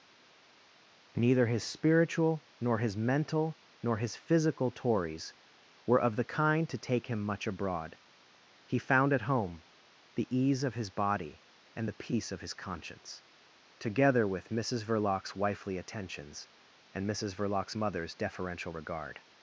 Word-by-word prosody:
Neither 125 +2 +6
his 115 -1 0
spiritual, 160 0 +3
nor 120 -1 +2
his 110 -3 -1
mental, 155 +7 +1 0.2
nor 115 -1 +1
his 110 -1 -3
physical 160 -6 +2
tories 90 -12 -1 0.5
were 125 +2 +6
of 120 -3 +2
the 120 - 0
kind 155 +2 +3
to 125 - -5
take 120 +2 -1
him 115 -5 -3
much 105 0 -3
abroad. 90 -6 -4 0.7
He 125 - 0
found 135 +3 +5
at 130 - +3
home 105 - -1 0.5
the - - -1
ease 135 +1 +3
of 135 -6 0
his 115 -4 -4
body 100 -5 -1 0.3
and - - -4
the - - -3
peace - - -3
of - - -7
his - - -6
conscience, - - -10 0.6
together 120 0 +5
with 95 0 -4
Missus 115 +1 -1
Verloc's 105 -4 0
wifely 100 -1 -2
attentions 85 -6 -9 0.4
and 95 +2 -4
Missus 105 -2 -2
Verloc's 100 +1 -2
mother's 95 -7 -3
deferential 90 -1 -5
regard. 80 -2 -8
115 Hz, 140 wpm, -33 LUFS, 100-130 Hz, 0.7 s, Neither